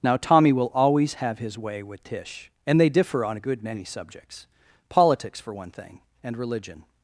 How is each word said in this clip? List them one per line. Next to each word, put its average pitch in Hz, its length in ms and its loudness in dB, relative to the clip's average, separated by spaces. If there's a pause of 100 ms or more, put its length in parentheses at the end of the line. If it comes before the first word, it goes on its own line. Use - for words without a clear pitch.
Now 127 140 2
Tommy 156 340 6
will 123 220 -2
always 143 420 2
have 113 240 -6
his 110 180 -10
way 104 260 -10
witH 101 220 -16
Tish, - 480 -14 (140)
and 151 140 4
they 165 100 6
differ 143 360 0
on 107 120 -6
a 107 40 -10
good 117 240 -6
many 110 220 -10
subjects, - 600 -16 (420)
politics, 160 520 2
for 107 140 -12
one 92 180 -12
thing, - 300 -20 (220)
and 117 140 -8
religion. 107 480 -8 (180)